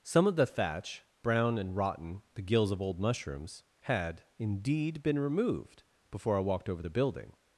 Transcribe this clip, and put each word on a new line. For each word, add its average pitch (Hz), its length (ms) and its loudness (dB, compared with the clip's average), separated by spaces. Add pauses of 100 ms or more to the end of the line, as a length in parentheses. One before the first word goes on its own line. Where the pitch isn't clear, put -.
Some 170 220 4
of 202 100 2
the 143 120 6
thatch, 87 560 -4 (180)
brown 117 360 2
and 95 180 -4
rotten 95 480 -2 (100)
the - 80 -8
gills 101 300 4
of 95 100 -2
old 95 180 -2
mushrooms, 82 640 -4 (200)
had, 85 400 -2 (160)
indeed, 143 640 -2
been 147 160 0
removed 143 640 -2 (260)
before 104 280 0
I 95 40 2
walked 95 280 0
over 85 120 -4
the 82 100 -8
building. 90 460 -2 (220)